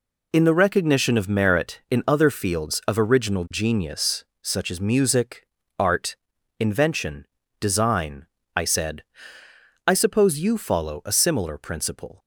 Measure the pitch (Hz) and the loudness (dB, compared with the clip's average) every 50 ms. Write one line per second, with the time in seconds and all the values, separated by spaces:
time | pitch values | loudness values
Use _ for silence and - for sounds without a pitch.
0 | _ _ _ _ _ _ - 160 165 165 160 170 196 202 - 208 170 156 143 127 | _ _ _ _ _ _ 2 4 4 4 6 4 2 4 2 0 2 4 2 2
1 | - - 123 113 92 95 104 98 98 95 90 85 - - - - _ _ 127 120 | 2 2 2 0 0 0 0 2 4 4 4 2 0 -4 -12 -20 _ _ -4 -2
2 | - - 147 147 160 143 - - - 117 85 80 78 76 - - - - 107 110 | 2 2 2 4 4 2 2 0 -4 -2 -2 -2 -4 -6 -8 -6 -4 -2 0 0
3 | 110 104 131 131 117 107 101 92 87 85 - - 104 113 117 107 85 73 73 - | 2 2 2 2 2 0 -2 -2 -4 -4 -4 -2 -2 0 0 0 -2 -4 -6 -4
4 | - - - - _ _ _ _ _ - - 101 - - 90 85 98 104 120 135 | -4 -4 -4 -6 _ _ _ _ _ -6 -6 -4 -4 -6 -6 -4 -2 0 0 2
5 | 139 120 - 123 117 _ - - _ _ _ _ _ _ _ - 101 90 87 - | 2 2 2 0 0 _ -10 -20 _ _ _ _ _ _ _ 0 0 2 2 0
6 | - - - _ _ _ _ _ _ _ _ _ 113 110 95 120 147 160 156 - | -2 -8 -12 _ _ _ _ _ _ _ _ _ -2 -2 2 2 0 0 0 -4
7 | - 82 73 71 71 _ _ _ _ _ _ _ - 104 98 107 110 117 113 92 | -8 -8 -10 -12 -18 _ _ _ _ _ _ _ -4 -2 0 2 2 2 2 0
8 | 80 76 71 69 - _ _ _ _ _ _ 87 85 - - 90 80 78 76 78 | -2 -4 -10 -16 -20 _ _ _ _ _ _ -4 -2 0 -2 -2 -2 -6 -8 -12
9 | _ _ _ - - - - - - - - _ _ _ _ _ _ - 190 - | _ _ _ -20 -20 -20 -20 -20 -20 -20 -20 _ _ _ _ _ _ 0 2 2
10 | - 208 - 220 202 196 143 147 165 214 233 208 - - 101 85 78 78 76 76 | 0 0 2 4 2 2 2 0 -2 -2 -2 -4 -2 -2 -2 -2 -2 -4 -8 -8
11 | _ 101 98 - - 175 160 117 90 78 76 71 - - 85 78 - - 71 - | _ -2 0 0 2 2 0 0 -2 -4 -6 -10 -8 -10 -8 -6 -6 -8 -8 -10
12 | - - - _ _ | -16 -18 -18 _ _